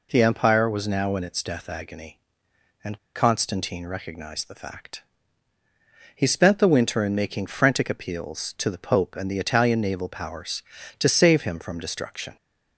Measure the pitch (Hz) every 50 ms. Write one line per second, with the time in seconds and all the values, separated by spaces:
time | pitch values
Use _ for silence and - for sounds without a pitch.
0 | _ _ - 127 113 113 117 - - 117 110 110 113 117 107 104 101 107 98 98
1 | 98 98 98 95 90 87 - - - 101 85 85 - - 85 82 82 - 80 78
2 | 80 82 _ _ _ _ _ _ _ _ _ _ _ _ _ _ _ 104 104 _
3 | _ _ _ - - 120 113 - - - 104 95 90 - 90 87 87 87 92 95
4 | - - 82 85 78 76 78 - - _ - - - - - 92 _ - - -
5 | _ _ _ _ _ _ _ _ _ _ _ _ _ _ _ _ _ _ _ _
6 | - - _ _ 139 131 - - 180 185 208 - 214 185 156 127 117 - - 113
7 | 104 101 101 104 104 98 - 110 98 - - - 135 135 135 - 143 - - -
8 | - - 87 85 82 80 80 - - - - - - 110 92 87 - - 123 101
9 | 90 - - - 98 95 98 98 92 - - 117 120 120 117 113 107 98 95 90
10 | 92 90 - - 85 78 82 80 85 - - - _ _ - - - - - _
11 | - 147 - - 175 170 160 151 - 107 82 82 - - 85 85 - - - -
12 | - - _ - - - - _ _ _ _ _ _ _ _